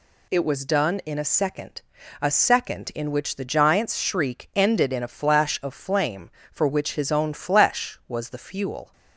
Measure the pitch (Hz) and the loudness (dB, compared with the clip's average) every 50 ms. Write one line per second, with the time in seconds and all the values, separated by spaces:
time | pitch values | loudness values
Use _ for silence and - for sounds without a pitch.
0 | _ _ _ _ _ _ 185 180 - 156 143 135 135 135 156 147 147 165 196 196 | _ _ _ _ _ _ 0 0 2 0 -2 -2 -2 0 2 2 2 2 0 -2
1 | - 156 151 147 151 - - - 196 185 - - 95 - _ - _ _ _ - | -4 -4 -4 -4 -2 -2 0 0 0 -2 -4 -10 -14 -14 _ -20 _ _ _ -20
2 | - - - - 165 175 - - - - 240 247 247 - 104 90 104 - - 147 | -20 -20 -8 -4 -2 -2 0 0 4 4 2 2 2 -4 -8 -8 -8 -10 -6 -4
3 | 151 147 147 147 147 - - - 131 127 - 151 147 151 165 202 226 214 - - | -4 -2 -2 -2 -2 -4 -8 -8 -8 -2 2 4 4 6 4 2 0 -2 -6 -6
4 | - - - 185 147 131 120 - - - _ 175 185 214 226 180 151 127 131 123 | -4 -4 -2 0 -2 -2 -4 -8 -16 -4 _ 2 2 4 4 2 2 2 2 -2
5 | 123 120 - - - 147 151 151 151 143 - - - 135 - - - - 196 202 | -4 -6 -6 -2 2 4 4 4 4 2 -2 -6 -6 -8 -10 -10 -6 -2 0 0
6 | 165 123 98 95 85 - _ - - - _ - 160 139 143 151 147 - - - | 0 -2 -4 -8 -14 -16 _ -20 -20 -20 _ 0 0 2 2 0 -2 0 -4 -2
7 | 139 - 156 151 156 156 151 - - - 190 214 190 - - - - - - _ | -2 0 0 0 0 0 -4 -8 -4 2 6 6 6 6 2 -6 -10 -10 -12 _
8 | _ _ 127 117 117 - - 123 - - - 190 202 156 90 60 62 _ _ _ | _ _ -6 -6 -6 -6 -12 -14 -14 -10 -6 -6 -4 -4 -6 -8 -12 _ _ _
9 | _ _ _ | _ _ _